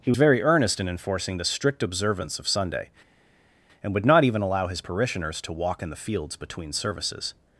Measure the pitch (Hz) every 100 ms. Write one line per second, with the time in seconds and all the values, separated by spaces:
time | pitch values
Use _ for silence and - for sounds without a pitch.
0 | - 120 151 123 131 165 110 - 92 87
1 | - 95 - 90 87 - 143 139 104 90
2 | 104 95 80 - - 104 92 67 - _
3 | _ _ _ _ _ _ _ _ 104 98
4 | 113 165 131 110 95 95 90 90 - 90
5 | 123 98 80 82 - 82 85 87 87 73
6 | - 98 76 - 76 - 78 73 107 -
7 | - - - - _